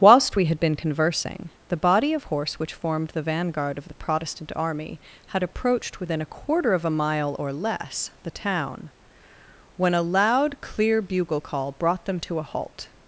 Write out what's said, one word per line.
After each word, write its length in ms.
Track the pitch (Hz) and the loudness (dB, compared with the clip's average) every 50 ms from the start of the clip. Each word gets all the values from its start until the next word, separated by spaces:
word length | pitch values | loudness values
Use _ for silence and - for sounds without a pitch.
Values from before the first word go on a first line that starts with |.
Whilst 340 | 190 202 240 269 262 - - | 12 12 10 10 8 2 0
we 120 | 202 180 | 2 2
had 160 | 156 165 156 | 2 2 2
been 160 | 175 156 156 | 2 0 2
conversing, 720 | - - 156 143 156 156 170 160 - - - - - - 170 - _ - | 0 -2 -2 0 2 0 0 0 -2 -6 -6 -8 -10 -14 -16 -18 _ -6
the 80 | _ 175 | _ -4
body 380 | 156 - 175 185 214 269 302 320 | 0 4 4 4 4 4 2 -2
of 100 | 294 - | -2 -2
horse 340 | - 160 147 147 - - | -4 -4 -4 -4 -6 -6
which 160 | - 160 - - | -6 -8 -8 -6
formed 360 | - - 165 156 156 160 156 | -6 -4 -4 -2 -2 -4 -4
the 120 | - 160 | -6 -4
vanguard 560 | 147 160 156 160 175 175 156 151 143 143 139 | -4 -2 -2 -2 -2 -2 -2 -2 -4 -4 -4
of 120 | - 143 - | -6 -10 -12
the 40 | - | -14
Protestant 600 | - - - 156 160 165 151 - - 160 - - | -8 -2 -2 -2 -2 -2 -6 -10 -12 -12 -8 -6
army 460 | - 160 165 151 151 156 - - 151 - - - - - | -4 -4 -2 -4 -6 -6 -8 -12 -14 -16 -20 -20 -20 -18
had 160 | - - 190 180 | -6 -4 -2 -2
approached 560 | 175 - - - 247 247 240 - - - - | -2 -6 -2 0 2 2 2 -2 -8 -10 -8
within 220 | - 156 165 156 | -4 -4 -2 -4
a 40 | 156 | -4
quarter 480 | - - - - - 302 349 302 240 190 | -6 -10 -12 -4 0 0 2 2 2 2
of 120 | 170 160 | 2 2
a 40 | 165 | 0
mile 460 | 156 156 151 151 156 151 147 147 139 | 0 0 0 0 0 0 0 -2 -2
or 140 | - 147 139 | -4 -4 -4
less 580 | 139 147 190 226 196 - - - - - - - - - - | -4 -4 -4 -4 -4 -4 -8 -10 -8 -10 -10 -10 -12 -12 -12
the 80 | 170 | -12
town, 600 | - - - 202 190 170 143 - - - - 151 _ _ - - - - - - - - - - - - - - - | -12 -6 -4 -2 -2 -2 -4 -6 -8 -12 -14 -18 _ _ -20 -20 -20 -20 -20 -20 -20 -20 -20 -20 -20 -20 -20 -20 -4
when 180 | - 180 180 175 | 0 2 2 4
a 80 | 175 | 2
loud, 600 | 170 170 180 190 202 220 240 262 285 302 - - | 0 2 2 4 4 4 4 2 2 0 -2 -8
clear 400 | - - - - 214 220 220 220 | -14 -10 -2 0 2 2 2 0
bugle 400 | 202 175 185 180 175 - 156 147 | 0 0 -2 -2 0 0 -2 -4
call 320 | - - - 139 135 139 139 | -4 -4 -4 -4 -4 -4 -4
brought 320 | - 170 165 180 185 - | 0 0 0 0 0 -4
them 160 | - 185 175 | -4 -4 -4
to 180 | - - 170 160 | -4 -4 -4 -6
a 40 | 151 | -6
halt. 440 | - - - - - _ - - - - - - | -4 -6 -6 -6 -8 _ -16 -18 -18 -20 -20 -20